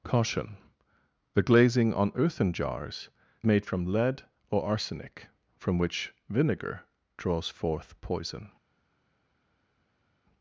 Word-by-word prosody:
Caution. 115 -3 0 0.8
The - - +4
glazing 120 -1 +7
on 100 0 +2
earthen 155 - +2
jars - - -5 0.4
made 105 -2 +5
from 90 -2 -3
lead 120 +8 +1 0.3
or 100 - +1
arsenic, 105 0 -4 0.3
from 90 -2 -1
which 85 -1 -1 0.2
vinegar - - 0 0.3
draws 85 -2 -2
forth 80 -2 -5
poison. - - -6
105 Hz, 100 wpm, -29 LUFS, 90-120 Hz, 0.8 s, glazing